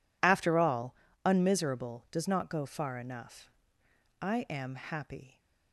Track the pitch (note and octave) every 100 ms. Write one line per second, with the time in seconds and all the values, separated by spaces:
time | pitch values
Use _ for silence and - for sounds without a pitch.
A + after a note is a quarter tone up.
0 | _ _ F3 F#3+ F3 E3 E3 A#2+ B2 _
1 | _ _ F#3 F#3+ F#3 F#3+ D3+ B2+ B2 A#2+
2 | _ E3 E3 F#3+ D#3 D#3+ C#3 - C#3+ B2
3 | B2 B2 A2+ - - _ _ _ _ _
4 | _ _ F3+ A#3 - C#3+ C3 C3 - D#3+
5 | C3+ C#3+ C3 _ _ _ _